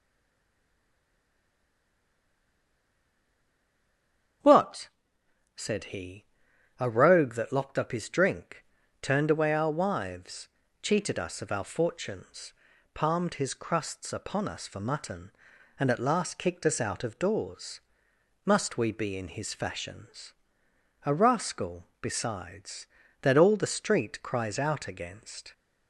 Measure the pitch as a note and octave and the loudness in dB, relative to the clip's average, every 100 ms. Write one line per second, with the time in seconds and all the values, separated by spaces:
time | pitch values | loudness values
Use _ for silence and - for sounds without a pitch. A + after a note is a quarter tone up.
0 | _ _ _ _ _ _ _ _ _ _ | _ _ _ _ _ _ _ _ _ _
1 | _ _ _ _ _ _ _ _ _ _ | _ _ _ _ _ _ _ _ _ _
2 | _ _ _ _ _ _ _ _ _ _ | _ _ _ _ _ _ _ _ _ _
3 | _ _ _ _ _ _ _ _ _ _ | _ _ _ _ _ _ _ _ _ _
4 | _ _ _ _ C#4+ C4+ - - - _ | _ _ _ _ 10 10 8 -10 -18 _
5 | _ _ _ _ _ - - G#2 - G2+ | _ _ _ _ _ -12 -4 -4 -4 -10
6 | F2+ G2 _ _ _ _ _ _ B2 A2 | -10 -16 _ _ _ _ _ _ 0 6
7 | D3+ F3+ C3+ A#2 A2 C3+ - - A#2 A#2 | 8 8 4 -2 -2 -4 -2 -6 -4 -6
8 | - - F#3 F2+ - - _ _ _ _ | -4 2 2 0 -12 -20 _ _ _ _
9 | - C3+ D3+ D#3 D3+ D#3 D#3 D#3 G3 E3 | 0 0 2 2 2 2 0 0 -2 -2
10 | F#2+ F2+ F#2 - - _ _ _ - G#3 | -4 -10 -14 -16 -18 _ _ _ 0 0
11 | G3+ G#2+ E2+ - G#2+ G2+ F#2+ - E3 - | 0 -4 -4 -8 -6 -6 -4 0 -2 -2
12 | - F#2+ - - - _ _ _ _ - | -12 -12 -16 -18 -18 _ _ _ _ -2
13 | D#3 E3+ F3 - C3+ - - E3+ - - | 0 2 -2 -4 -6 -6 -2 -2 -2 -12
14 | - G#2+ - G3 F#3 E2 - G2 G#2+ C#3+ | -10 -10 -4 -4 -4 -8 -12 -8 -4 -4
15 | - F2+ F2+ _ - - - - C3+ - | -6 -12 -14 _ -20 -20 -20 -2 0 2
16 | B2 E3+ E3 - F#3 F3 D#3 - A2 F#2 | 2 2 0 -4 -4 0 0 0 -2 -2
17 | A#2 - F#3 G#3+ F2+ - - - _ _ | -6 -2 0 0 -4 -10 -14 -16 _ _
18 | _ _ _ _ - G#3 - - A2+ G2 | _ _ _ _ 2 2 2 -2 -2 0
19 | G#2+ F#2+ F#2 - G2 - F#2+ - - F#2+ | -4 -4 -8 -8 -10 -6 -6 -6 -10 -12
20 | G#2 - - _ _ _ _ _ _ _ | -18 -18 -20 _ _ _ _ _ _ _
21 | D3 D3 A#3 A#3+ - - F#2+ F2 - _ | -2 4 4 4 -2 -6 -6 -8 -18 _
22 | A#2+ - B2 G2 F2 F#2+ - - - _ | -6 -4 -4 -6 -10 -16 -16 -18 -18 _
23 | _ _ C#3 C3 F3+ G#3 - - - G#3 | _ _ 4 8 8 6 -2 -4 0 0
24 | G#2 - - B2 A2+ G#2 D3 D3 - F2+ | 0 -10 -6 -4 -2 -2 -2 -2 -8 -10
25 | F2 G2 - - - - _ _ | -12 -12 -16 -16 -18 -20 _ _